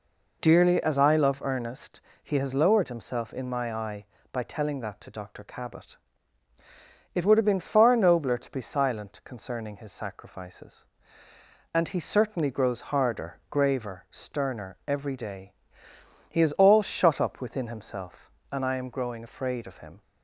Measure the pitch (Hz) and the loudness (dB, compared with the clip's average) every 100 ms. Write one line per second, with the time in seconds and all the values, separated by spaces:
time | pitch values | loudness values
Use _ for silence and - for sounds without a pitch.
0 | _ _ _ _ 160 170 175 175 156 139 | _ _ _ _ 4 6 6 2 0 4
1 | 143 156 139 139 135 131 117 127 - - | 4 6 2 0 -4 -4 -4 -6 -8 -10
2 | _ - - 143 135 131 170 220 160 117 | _ -20 -4 -2 0 2 4 4 0 -6
3 | - 123 113 - 127 123 120 113 110 104 | -4 -4 -4 -6 -6 -4 -4 -4 -4 -8
4 | - _ _ 131 120 - 151 143 113 101 | -12 _ _ -6 -4 -2 -2 -2 -6 -8
5 | - 107 101 - 104 - 123 - - - | -12 -10 -10 -12 -14 -10 -10 -10 -16 -20
6 | _ _ _ _ _ _ - - - - | _ _ _ _ _ _ -20 -20 -20 -20
7 | _ 185 175 214 208 196 - 214 233 247 | _ -2 4 4 4 0 2 6 6 6
8 | 190 170 139 123 - 135 - 143 135 110 | 4 4 2 -4 -4 -6 -4 0 0 -2
9 | 101 - - 120 - 117 110 101 107 - | -10 -14 -14 -10 -6 -6 -8 -10 -10 -6
10 | 104 - 95 - 92 - - - _ _ | -8 -10 -16 -12 -12 -12 -16 -18 _ _
11 | _ - - - - _ _ 165 170 180 | _ -20 -20 -20 -20 _ _ -2 -2 -2
12 | - 208 214 - 147 123 127 120 - 143 | 2 2 2 0 -2 0 0 0 -2 0
13 | 127 113 82 - _ 147 143 135 104 92 | 2 0 -8 -12 _ 0 2 0 -4 -12
14 | _ - - 147 139 117 95 - - 143 | _ -8 -6 -2 -4 -4 -8 -10 -6 -4
15 | 143 131 110 98 95 _ _ - - - | -4 -6 -6 -8 -14 _ _ -20 -20 -20
16 | - - _ 170 160 - 190 214 202 - | -20 -20 _ 2 2 6 8 8 4 4
17 | 175 - 117 - 123 139 120 110 - 104 | 4 4 -2 -2 -6 -6 -6 -6 -6 -8
18 | 90 - - _ _ 139 131 131 127 135 | -10 -14 -20 _ _ -4 -4 -4 -6 -4
19 | 123 117 113 - 131 123 107 - 78 95 | -4 -6 -12 -4 -2 -2 -6 -14 -16 -16
20 | _ _ | _ _